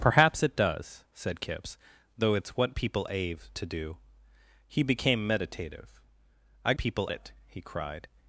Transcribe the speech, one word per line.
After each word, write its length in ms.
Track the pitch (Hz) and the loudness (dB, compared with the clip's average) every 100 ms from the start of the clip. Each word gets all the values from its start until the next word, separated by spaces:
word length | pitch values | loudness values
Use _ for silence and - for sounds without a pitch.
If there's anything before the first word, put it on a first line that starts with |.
"Perhaps 400 | 123 147 160 - | 8 8 6 4
it 140 | 151 | -2
does," 500 | - 95 78 - - _ | 2 0 0 -10 -18 _
said 280 | - - 85 | -8 -6 -6
Kipps. 360 | - 80 - - - - _ - | -6 -8 -10 -16 -20 -20 _ 0
"Though 160 | 110 | 2
it's 240 | 104 - - | 2 0 0
what 180 | 127 | 0
people 320 | 131 120 104 - | 0 -2 -2 -2
'ave 300 | 98 90 82 - | -2 -2 -4 -10
to 120 | - 85 | -10 -8
do." 320 | 82 78 82 - _ _ _ _ _ _ | -6 -8 -10 -20 _ _ _ _ _ _
He 160 | - | -2
became 460 | 135 123 135 117 107 | 0 2 2 2 2
meditative. 720 | 110 87 - 80 - - - _ _ _ _ _ _ | 0 -2 -6 -10 -10 -18 -20 _ _ _ _ _ _
"I 100 | 120 135 | -2 0
people 320 | 117 107 95 | -2 -2 -4
it!" 220 | 82 - - - | -6 -10 -20 -16
he 140 | 95 | -16
cried. 460 | - 85 73 78 - _ | -10 -8 -8 -10 -16 _